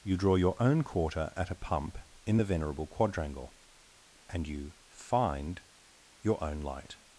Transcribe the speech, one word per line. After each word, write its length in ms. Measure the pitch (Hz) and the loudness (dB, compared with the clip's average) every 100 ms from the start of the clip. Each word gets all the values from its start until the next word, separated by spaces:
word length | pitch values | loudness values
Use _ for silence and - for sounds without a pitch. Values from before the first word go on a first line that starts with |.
You 140 | 101 92 | 0 4
draw 180 | 98 | 6
your 200 | 92 90 - | 6 6 4
own 220 | 120 156 | 4 4
quarter 500 | 147 95 82 85 78 | 2 0 0 -2 -4
at 160 | - 87 | -4 -6
a 40 | |
pump 440 | 92 - 78 73 - - - | -6 -2 -2 -2 -10 -16 -10
in 120 | - 110 | 2 2
the 60 | |
venerable 420 | 101 85 76 71 78 | 4 0 0 -4 -8
quadrangle, 680 | - 110 92 76 67 64 - - - - - - - - | 0 0 0 -6 -8 -12 -18 -20 -20 -20 -20 -20 -20 -8
and 180 | 87 78 | -6 -4
you 240 | 73 71 - - | -6 -10 -14 -20
"find" 720 | - - 123 113 69 73 90 - - - - - - | -20 -2 0 0 -2 -6 -10 -14 -20 -20 -20 -20 -4
your 200 | 104 110 | -2 0
own 200 | 76 76 | -2 -4
light. 360 | 73 67 - - - | -6 -8 -14 -20 -20